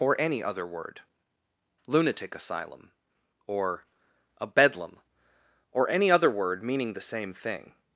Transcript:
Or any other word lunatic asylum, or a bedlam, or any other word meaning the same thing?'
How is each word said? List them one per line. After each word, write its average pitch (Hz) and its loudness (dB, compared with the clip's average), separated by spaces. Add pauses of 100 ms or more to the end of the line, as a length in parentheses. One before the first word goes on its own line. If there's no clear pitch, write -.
Or 135 2
any 151 0
other 92 -4
word 85 -10 (840)
lunatic 139 0
asylum, 82 -8 (560)
or 95 -2 (540)
a 113 -6
bedlam, 104 2 (760)
or 127 2
any 190 2
other 170 6
word 95 -2
meaning 123 -2
the 95 -8
same 101 -8
thing?' - -8 (220)